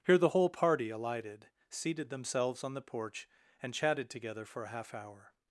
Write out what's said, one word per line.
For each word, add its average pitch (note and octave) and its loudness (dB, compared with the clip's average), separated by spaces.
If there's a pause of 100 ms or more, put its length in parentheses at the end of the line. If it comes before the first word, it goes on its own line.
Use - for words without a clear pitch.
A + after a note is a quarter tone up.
Here F3+ 8
the E3+ 6
whole F3+ 4
party D#3 2
alighted, A2 -6 (200)
seated D#3+ -4
themselves B2+ -2
on C3+ -6
the C3+ -8
porch A2 -8 (320)
and B2 -8
chatted D3 0
together A2 -8
for - -10
a G2+ -10
half A#2 -8
hour. G#2 -14 (200)